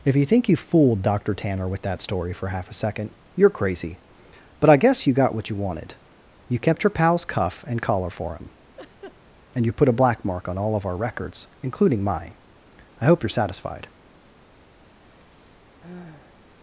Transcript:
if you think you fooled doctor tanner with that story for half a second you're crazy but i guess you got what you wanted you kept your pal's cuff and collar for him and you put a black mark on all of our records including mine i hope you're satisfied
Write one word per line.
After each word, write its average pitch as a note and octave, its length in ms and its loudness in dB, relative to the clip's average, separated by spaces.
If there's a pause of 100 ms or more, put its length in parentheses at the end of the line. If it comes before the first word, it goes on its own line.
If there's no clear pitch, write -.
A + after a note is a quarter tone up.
if C3+ 120 2
you C#3+ 100 4
think A#3+ 240 2
you F3+ 60 6
fooled B2+ 480 4
doctor G#2 320 0
tanner F#2+ 320 -4
with F#2 160 -6
that F#2 180 -4
story F2+ 320 -4
for F#2+ 140 -8
half F#2 240 -6
a - 40 -8
second G#2+ 380 -6 (220)
you're G3 160 6
crazy F#2 480 -4 (600)
but D3+ 100 8
i D3+ 60 12
guess C3+ 300 2
you C3+ 80 2
got B2+ 220 2
what A2 160 -6
you G#2+ 40 -4
wanted F2+ 380 -6 (540)
you B2 100 -2
kept D#3+ 260 0
your G#3 60 2
pal's E3+ 340 2
cuff - 440 -4
and A#2 160 -4
collar F#2 260 0
for E2 240 -10
him - 160 -16 (1080)
and A#2+ 100 0
you A2+ 60 0
put C3+ 160 2
a A#2 120 0
black B2 240 2
mark F2+ 240 -6
on F#2 120 -4
all A2 160 -2
of G2 100 -4
our F2+ 100 -4
records G2+ 520 -8 (160)
including C3 400 0
mine G2 320 -4 (640)
i A#2 60 -2
hope E3+ 180 4
you're - 60 -4
satisfied - 580 -6 (2750)